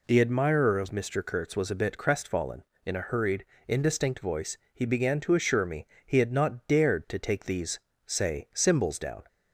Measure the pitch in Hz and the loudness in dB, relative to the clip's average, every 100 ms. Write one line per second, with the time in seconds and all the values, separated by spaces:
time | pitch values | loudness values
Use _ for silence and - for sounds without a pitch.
0 | - 120 117 127 143 156 127 98 95 104 | 4 4 4 2 2 4 2 2 -2 -6
1 | - 101 - 90 82 - 95 98 104 - | -4 -6 -2 -4 -2 -4 -2 -2 -2 -2
2 | - 143 - 90 69 60 _ _ - 92 | -2 -2 -2 -4 -4 -8 _ _ -6 -6
3 | - 120 107 98 - _ - 123 156 - | -4 -2 0 -2 -6 _ -2 0 0 0
4 | 135 131 95 78 78 - _ _ 120 120 | -2 -2 -4 -4 -6 -12 _ _ -2 0
5 | 127 147 - 175 - 117 90 78 - - | 0 0 2 2 4 0 0 -6 -12 -20
6 | _ 131 120 127 151 120 - 147 151 85 | _ 2 2 2 0 -2 0 4 4 2
7 | - 98 - 101 - 92 80 - _ _ | -2 -6 -2 -4 -2 -4 -4 -8 _ _
8 | - - 95 73 - - - 160 87 - | -8 -2 -2 -2 -8 0 2 4 2 -2
9 | 71 52 - _ _ | -8 -10 -16 _ _